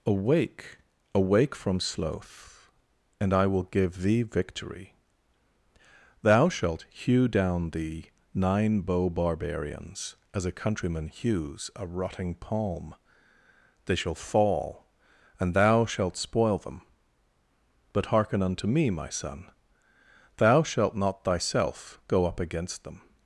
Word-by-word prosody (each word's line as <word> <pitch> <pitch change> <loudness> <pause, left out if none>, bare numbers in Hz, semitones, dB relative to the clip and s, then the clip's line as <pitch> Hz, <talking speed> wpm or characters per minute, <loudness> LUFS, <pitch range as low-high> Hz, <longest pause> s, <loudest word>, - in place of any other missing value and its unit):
Awake, 115 +10 0 0.3
awake 100 +8 +4
from 95 -2 -2
sloth, - - -6 0.5
and 95 -2 +2
I 95 +1 +5
will 95 -2 0
give 95 -2 0
thee 110 +5 +3
victory. 95 -5 -6 1.3
Thou 110 +11 +7
shalt 85 - -3
hew 125 0 +3
down 90 -6 0
the 80 0 -7 0.3
Nine 100 +3 +2
bow 90 0 0
barbarians 85 -1 -4 0.2
as 100 -3 -3
a 90 - -3
countryman 90 -7 -4
hews 80 - -4
a - - -8
rotting 90 0 -6
palm; 105 +1 -5 0.9
they - - +1
shall - - -2
fall, 105 -2 0 0.5
and 90 -2 0
thou 110 +4 +6
shalt 95 -5 -2
spoil 110 -1 +2
them. - - -13 1.1
But - - 0
hearken 110 -2 +2
unto 95 0 -2
me, 130 +7 +3
my 85 -8 -5
son, - - -8 0.9
thou 135 +9 +7
shalt 110 -7 0
not 95 -1 -2
thyself 90 -3 -1
go 90 -1 +3
up 85 - -4
against 85 0 -6
them. - - -16
95 Hz, 120 wpm, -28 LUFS, 90-110 Hz, 1.3 s, Thou